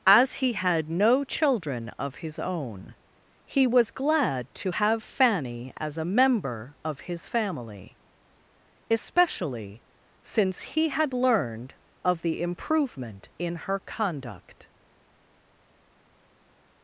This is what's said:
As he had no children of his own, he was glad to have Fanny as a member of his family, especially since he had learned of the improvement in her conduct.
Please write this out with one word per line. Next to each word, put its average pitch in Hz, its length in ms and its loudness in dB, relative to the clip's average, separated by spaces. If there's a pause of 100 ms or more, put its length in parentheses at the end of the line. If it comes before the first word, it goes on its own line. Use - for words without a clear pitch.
As 226 360 6
he 254 120 2
had 175 360 0
no 214 340 4
children 160 760 0
of 135 260 -4
his 156 140 -6
own, 147 560 -4 (500)
he 269 220 4
was 240 240 4
glad 254 640 0
to - 160 -2
have 214 340 0
Fanny 131 760 0
as 151 200 -4
a 160 80 -2
member 170 680 0 (100)
of 151 160 -4
his - 260 -6
family, 123 720 -4 (960)
especially 127 920 0 (380)
since - 540 0
he 311 140 2
had 277 240 0
learned 147 600 0 (280)
of 180 200 0
the 160 180 0
improvement 175 880 -2 (100)
in 175 160 -2
her 196 240 -4
conduct. 139 880 -6 (2250)